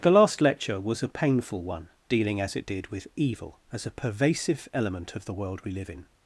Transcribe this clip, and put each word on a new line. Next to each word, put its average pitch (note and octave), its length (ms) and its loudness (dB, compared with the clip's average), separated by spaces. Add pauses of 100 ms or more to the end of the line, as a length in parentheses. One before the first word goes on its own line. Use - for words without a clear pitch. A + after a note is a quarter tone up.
The F3 80 4
last G3+ 320 8
lecture C3+ 380 2
was A2 240 -2
a C3 40 -2
painful B2 540 0
one, E2+ 280 -8 (180)
dealing G#2+ 320 2
as G2 160 -2
it - 140 -6
did F#2+ 220 -6
with G2 180 -8 (100)
evil A2 440 -4 (120)
as - 140 -8
a - 40 -6
pervasive C#3 800 0
element F#2 420 -2
of G#2 100 -8
the G2+ 80 -8
world F#2+ 320 -6
we G2+ 60 -6
live F#2+ 180 -6
in. E2 180 -14 (200)